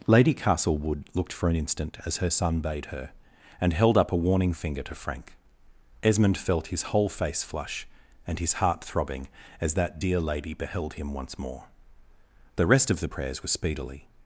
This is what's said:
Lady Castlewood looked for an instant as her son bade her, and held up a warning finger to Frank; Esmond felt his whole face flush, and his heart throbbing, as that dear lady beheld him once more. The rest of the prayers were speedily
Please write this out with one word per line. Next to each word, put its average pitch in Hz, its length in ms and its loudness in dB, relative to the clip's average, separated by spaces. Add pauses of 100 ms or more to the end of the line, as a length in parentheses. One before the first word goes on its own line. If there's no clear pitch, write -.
Lady 123 260 8
Castlewood 78 800 0
looked 90 180 -2
for - 160 0
an 82 80 4
instant 78 520 -4
as 82 100 -4
her 87 140 0
son 82 280 0
bade 76 260 -4
her, 65 260 -10 (500)
and 90 100 4
held 107 280 6
up 90 120 2
a 87 100 0
warning 92 300 4
finger 76 300 -4
to - 140 -10
Frank; - 400 -10 (680)
Esmond 104 380 4
felt 85 340 -2
his - 160 -6
whole 104 180 2
face 80 360 -4
flush, - 440 -8 (380)
and 85 140 -4
his 85 140 -2
heart 87 300 0
throbbing, 71 440 -4 (340)
as 80 140 0
that 87 260 -2
dear 90 220 0
lady 76 320 -4
beheld 76 400 -6
him 73 200 -8
once 67 240 -8
more. 65 280 -10 (920)
The 85 120 2
rest 123 240 6
of 87 100 2
the 78 80 -2
prayers 69 340 -6
were - 80 -10
speedily 71 580 -4 (200)